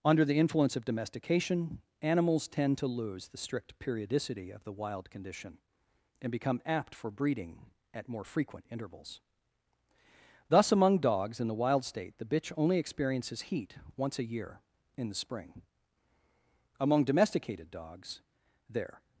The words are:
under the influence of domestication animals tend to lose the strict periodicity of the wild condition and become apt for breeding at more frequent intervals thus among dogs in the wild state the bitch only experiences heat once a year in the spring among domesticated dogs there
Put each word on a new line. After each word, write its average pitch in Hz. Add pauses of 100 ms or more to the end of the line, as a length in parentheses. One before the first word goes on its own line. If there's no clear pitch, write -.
under 156
the 143
influence 156
of 120
domestication 165 (220)
animals 165
tend 139
to 143
lose 113
the -
strict -
periodicity 110
of 101
the 104
wild 101
condition 95 (640)
and 123
become 123
apt 156
for 113
breeding 110 (260)
at 110
more 110
frequent -
intervals 92 (1300)
thus 185
among 190
dogs 113
in 120
the 113
wild 127
state 92
the 113
bitch 151
only 170
experiences 131
heat - (200)
once 135
a 127
year 113 (360)
in 123
the 98
spring - (1160)
among 147
domesticated 123
dogs 82 (460)
there - (180)